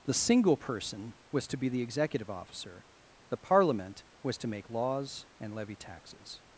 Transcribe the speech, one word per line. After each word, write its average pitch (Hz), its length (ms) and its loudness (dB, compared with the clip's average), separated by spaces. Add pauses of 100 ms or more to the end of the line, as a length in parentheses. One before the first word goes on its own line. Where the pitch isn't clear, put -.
The 131 120 0
Single 220 420 6
Person 110 560 -8 (180)
was 139 140 0
to - 120 -4
be 131 120 -2
the 123 120 -2
executive 120 460 -2
officer, 92 600 -12 (420)
the 123 80 -2
Parliament 127 680 4 (200)
was 131 160 -2
to - 80 -6
make 104 200 -6
laws 131 600 -4 (140)
and 107 120 -8
levy 107 220 -8
taxes. - 680 -18 (160)